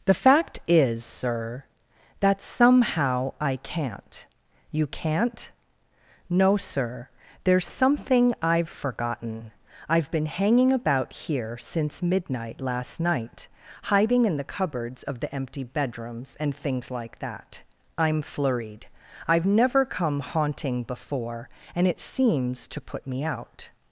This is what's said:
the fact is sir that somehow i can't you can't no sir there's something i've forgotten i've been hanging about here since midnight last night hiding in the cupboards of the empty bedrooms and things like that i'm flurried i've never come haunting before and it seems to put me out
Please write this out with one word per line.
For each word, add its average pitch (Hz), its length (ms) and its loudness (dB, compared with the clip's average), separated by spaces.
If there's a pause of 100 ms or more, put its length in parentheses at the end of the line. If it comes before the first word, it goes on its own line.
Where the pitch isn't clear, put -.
the 190 80 4
fact 285 540 4
is 123 380 4
sir 120 580 -6 (560)
that 196 220 2
somehow 151 960 4
i 139 180 0
can't - 680 -8 (460)
you 151 140 0
can't 165 640 -2 (800)
no 190 280 4
sir 123 520 -4 (340)
there's 185 240 4
something 254 760 2
i've 165 280 0
forgotten 117 840 -6 (380)
i've 160 220 0
been 156 160 0
hanging 233 440 4
about 151 400 0
here 120 480 -4
since - 420 -4
midnight 175 600 -2
last 123 400 -4
night 147 480 -2 (340)
hiding 214 400 4
in 180 140 2
the 139 80 -4
cupboards 127 580 -4
of 131 160 -6
the 151 160 -4
empty 135 300 -6
bedrooms 120 760 -6
and 147 140 0
things 131 380 -4
like 117 260 -8
that - 460 -10 (340)
i'm 156 240 2
flurried 120 640 -4 (400)
i've 165 220 2
never 247 400 4
come 151 340 -2
haunting 143 600 -2
before 117 680 -6 (260)
and 180 140 4
it - 120 0
seems 135 680 0
to - 120 -6
put - 260 -10
me 131 180 -4
out 127 460 -8 (220)